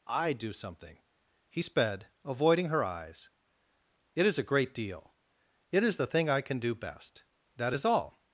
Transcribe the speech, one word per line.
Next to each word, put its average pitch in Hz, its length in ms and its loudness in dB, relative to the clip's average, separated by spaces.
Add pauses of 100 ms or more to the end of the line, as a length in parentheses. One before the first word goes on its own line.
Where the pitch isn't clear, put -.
"I 151 260 0
do 110 200 -6
something," 82 480 -14 (480)
he - 120 -4
sped, 107 480 0 (160)
avoiding 160 460 4
her 151 140 2
eyes. 82 460 -8 (880)
"It 175 100 4
is 208 120 4
a 139 60 0
great 139 300 2
deal. 101 400 -6 (580)
It 196 120 4
is 214 140 2
the 131 120 0
thing 160 240 0
I 139 120 2
can 135 180 -4
do 120 140 0
best. - 500 -12 (340)
That 120 160 0
is 139 120 -4
all." 147 300 2 (180)